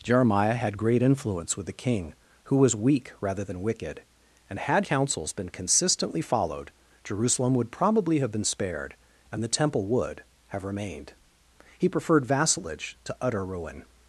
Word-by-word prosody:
Jeremiah 115 -3 +4
had 105 -4 -3
great 115 +3 +3
influence 110 - +1
with - - -10
the - - -7
king, 100 - -3 0.3
who 135 - +2
was 135 -4 +6
weak 130 +5 +1
rather 100 0 -3
than 95 -2 -10
wicked, 110 +1 -5 0.5
and - - -9
had 205 -1 +2
counsels 140 - 0
been 95 -3 -9
consistently 100 - +3
followed, - - -2 0.3
Jerusalem 125 +4 +1
would 120 -1 -1
probably 190 -5 +2
have 130 -5 -1
been 110 -1 -4
spared, - - -3 0.4
and 110 - -5
the 115 - -3
Temple 145 -2 +1
would, 125 +4 -2 0.2
have 100 -1 -8
remained. 100 -1 -8 0.6
He 180 - +3
preferred 160 -4 +2
vassalage 140 +5 0
to - - -7
utter 105 -7 -2
ruin. 85 -6 -10
115 Hz, 160 wpm, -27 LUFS, 100-135 Hz, 0.6 s, was